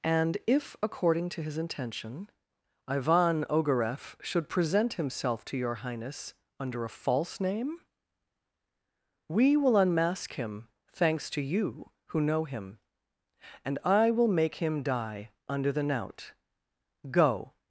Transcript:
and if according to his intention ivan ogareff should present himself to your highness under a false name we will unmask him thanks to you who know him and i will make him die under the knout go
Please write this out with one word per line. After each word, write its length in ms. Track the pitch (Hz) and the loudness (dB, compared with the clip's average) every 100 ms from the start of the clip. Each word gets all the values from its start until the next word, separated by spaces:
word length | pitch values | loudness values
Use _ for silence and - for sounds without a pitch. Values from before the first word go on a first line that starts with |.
and 340 | 160 160 165 165 - | 2 2 2 0 2
if 280 | 277 - - | 0 0 -6
according 480 | 202 - 175 165 175 | -6 0 2 2 -2
to 140 | - | -6
his 140 | 156 147 | -6 -4
intention 720 | 165 - 123 - 110 135 208 _ _ _ _ _ - | -6 -6 -6 -8 -10 -12 -14 _ _ _ _ _ -4
ivan 580 | 139 131 175 170 160 - | -2 4 4 4 2 0
ogareff 680 | 156 147 127 113 131 - - | 0 2 2 0 -4 -12 -14
should 280 | - 175 151 | -2 -2 0
present 440 | - 160 196 233 | -2 2 2 0
himself 520 | - 143 - 131 113 | -2 -4 -2 -2 -2
to 120 | - 135 | -4 -4
your 180 | 123 | -2
highness 580 | 113 123 117 120 - - _ _ _ | -4 -6 -6 -8 -10 -14 _ _ _
under 240 | 131 120 | -6 -4
a 60 | 113 | -6
false 500 | - - 127 165 - | -2 0 2 0 -2
name 460 | 190 208 262 339 _ _ _ _ _ _ _ _ _ _ _ _ _ _ _ | -2 -2 -6 -8 _ _ _ _ _ _ _ _ _ _ _ _ _ _ _
we 280 | 170 269 | 2 4
will 220 | 294 277 220 | 6 4 6
unmask 560 | 185 165 165 185 - | 4 4 2 -2 -8
him 340 | - 113 104 113 _ _ | -6 -6 -6 -12 _ _
thanks 380 | - 165 160 - | 0 2 2 -4
to 100 | - | -6
you 500 | 139 185 175 120 - _ _ | -2 0 -2 -4 -16 _ _
who 120 | 160 | 0
know 260 | 151 160 | 0 0
him 340 | 151 127 95 110 _ _ _ _ _ _ - - | -2 -6 -8 -14 _ _ _ _ _ _ -20 -10
and 160 | 131 139 | -6 -2
i 280 | - 202 226 | 2 4 4
will 160 | 233 233 | 4 4
make 280 | 175 160 | 4 2
him 280 | - 160 151 | 0 -2 0
die 460 | 135 123 110 104 107 _ - | 0 -2 -2 -8 -10 _ -6
under 240 | 139 139 | 0 0
the 120 | 139 | 0
knout 500 | 147 131 95 - - _ _ _ _ _ _ _ 135 | 0 -2 -4 -10 -18 _ _ _ _ _ _ _ 0
go 440 | 147 147 101 107 _ _ | 4 4 4 -6 _ _